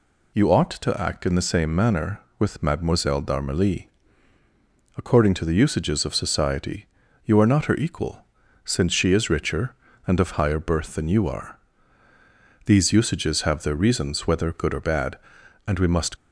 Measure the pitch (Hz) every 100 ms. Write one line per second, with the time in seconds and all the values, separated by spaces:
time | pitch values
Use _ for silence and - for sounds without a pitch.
0 | _ _ _ 110 101 98 180 - - -
1 | 82 80 95 90 - 90 80 82 120 90
2 | 82 101 _ _ 104 - 76 73 82 85
3 | - 71 76 69 69 73 101 85 - _
4 | _ _ _ _ _ _ _ _ _ -
5 | - 123 107 90 80 85 143 - 80 73
6 | 76 - - - 71 67 - 104 - _
7 | _ _ - 107 110 147 - - 160 -
8 | - - _ _ _ _ - - 87 -
9 | 95 98 - 76 - 80 127 _ _ _
10 | - 90 90 - 76 78 85 80 - -
11 | 80 107 87 55 - - _ _ _ _
12 | _ _ _ _ _ _ - 101 87 101
13 | - 95 - 76 82 76 76 73 107 -
14 | 71 - - 82 82 - 80 78 82 76
15 | 67 - - - - _ - 92 90 85
16 | - - _